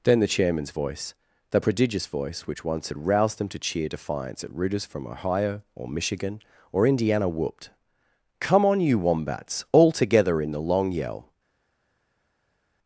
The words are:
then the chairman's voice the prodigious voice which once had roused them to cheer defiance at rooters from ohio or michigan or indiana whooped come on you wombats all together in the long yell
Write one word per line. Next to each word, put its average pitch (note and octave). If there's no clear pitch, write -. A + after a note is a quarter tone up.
then A#2+
the G2+
chairman's E2
voice C#2+
the G#2
prodigious G#2+
voice C#2+
which D2+
once D#2+
had C#2
roused G2+
them G2+
to -
cheer D#2+
defiance C#2+
at -
rooters F#2+
from -
ohio F#2+
or B1
michigan F#2+
or G2+
indiana G#2+
whooped D#2+
come G3+
on G3
you C#3+
wombats D#2+
all D#3+
together G2
in D2+
the D2+
long F#2
yell B1